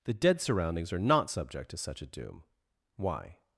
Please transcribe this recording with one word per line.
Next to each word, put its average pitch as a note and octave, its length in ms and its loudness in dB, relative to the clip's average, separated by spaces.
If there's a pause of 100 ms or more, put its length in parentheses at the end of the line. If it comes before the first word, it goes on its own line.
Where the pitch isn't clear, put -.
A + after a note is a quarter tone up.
The A#2 100 0
dead E3+ 260 4
surroundings E2+ 500 0
are F2 80 -2
not C#3 320 4
subject C2+ 420 -6
to - 60 -8
such - 240 -8
a C#2+ 60 -10
doom. B1+ 380 -12 (500)
Why? E2 440 -4 (180)